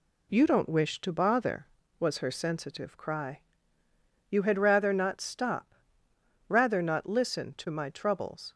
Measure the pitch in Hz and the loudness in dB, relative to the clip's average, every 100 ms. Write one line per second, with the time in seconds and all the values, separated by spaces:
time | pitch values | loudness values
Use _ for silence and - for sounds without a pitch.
0 | _ _ _ 202 320 240 - 160 151 - | _ _ _ 4 6 4 2 0 0 -2
1 | - 160 190 247 - - - _ _ _ | -6 0 2 2 0 -6 -10 _ _ _
2 | 165 - 131 - 170 165 143 - 127 - | -2 0 -6 -4 -4 -4 -8 -10 -12 -10
3 | - 156 135 147 _ _ _ _ _ _ | -8 -6 -6 -12 _ _ _ _ _ _
4 | _ _ _ 202 196 196 202 202 202 190 | _ _ _ 0 2 4 4 4 4 0
5 | 190 - - - 247 175 - _ _ _ | 0 -4 -12 -6 -4 -4 -8 _ _ _
6 | _ _ _ _ _ 214 254 202 170 156 | _ _ _ _ _ 2 4 2 0 -2
7 | - 220 240 - 131 - - 156 143 - | 0 -2 -2 -4 -8 -10 -8 -6 -8 -4
8 | 208 190 - - - | -2 -2 -4 -10 -18